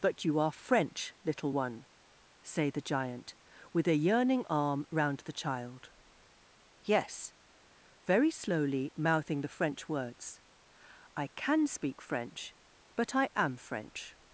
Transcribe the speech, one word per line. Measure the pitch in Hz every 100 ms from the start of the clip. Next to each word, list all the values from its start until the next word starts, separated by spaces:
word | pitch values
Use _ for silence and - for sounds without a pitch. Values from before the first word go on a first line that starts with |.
"But | 190 -
you | 170 151
are | 156
French, | - - 240 151 - - -
little | - 147 143
one?" | 139 127 113 139 _ - - - -
say | - - 147
the | 147
giant, | - 139 131 123 - - - - -
with | 170 175
a | 151
yearning | 165 233 254 262 -
arm | 151 147 143 147
round | 156 147 139
the | -
child. | - 151 131 123 127 - - - - - _ _ _ _ _
"Yes," | - 208 - - - _ _ - - - - -
very | - 190 311
slowly | - - 165 143 135 139 -
mouthing | 160 160 151 143
the | 139
French | - 165 139 -
words; | 147 123 - - - _ _ _ - - - - -
"I | 139
can | - - 311 302
speak | - 143 -
French | - 131 120 - - - _ _ _ -
but | 233 262
I | 269
am | 240 160 123
French." | - 113 - - - - -